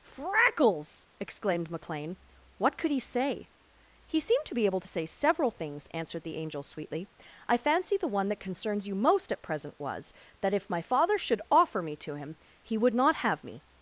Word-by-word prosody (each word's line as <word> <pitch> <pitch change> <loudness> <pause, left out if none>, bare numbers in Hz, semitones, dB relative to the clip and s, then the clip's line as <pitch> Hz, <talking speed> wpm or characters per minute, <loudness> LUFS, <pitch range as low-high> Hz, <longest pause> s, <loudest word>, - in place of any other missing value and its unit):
"Freckles!" 290 - +3
exclaimed 180 -4 -2
McLean. 165 +1 -7 0.4
"What - - +2
could 325 - -1
he 285 -3 +1
say?" 255 +2 0 0.6
"He 320 - +1
seemed 465 +10 +3
to - - -8
be 230 -3 +2
able 190 -1 +2
to 185 +1 -3
say 170 -4 0
several 295 - +2
things," 145 -7 -8
answered 165 0 -6
the 160 - -8
Angel 155 -2 -6
sweetly. 155 +5 -7 0.4
"I 240 - +5
fancy 330 +10 +1
the 365 - -2
one 200 -8 0
that 210 - -2
concerns 205 +2 -4
you 200 - -5
most 335 - +3
at - - -4
present - - -4
was, - - -2 0.3
that 195 -1 0
if 200 +1 -2
my 170 -1 -2
father 315 - +3
should 230 - 0
offer 305 - +5
me 150 -2 -6
to 150 0 -7
him 145 +2 -10 0.3
he 225 -1 -3
would 245 +1 +4
not 280 +6 +3
have - - +1
me." - - -14
205 Hz, 195 wpm, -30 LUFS, -, 0.6 s, I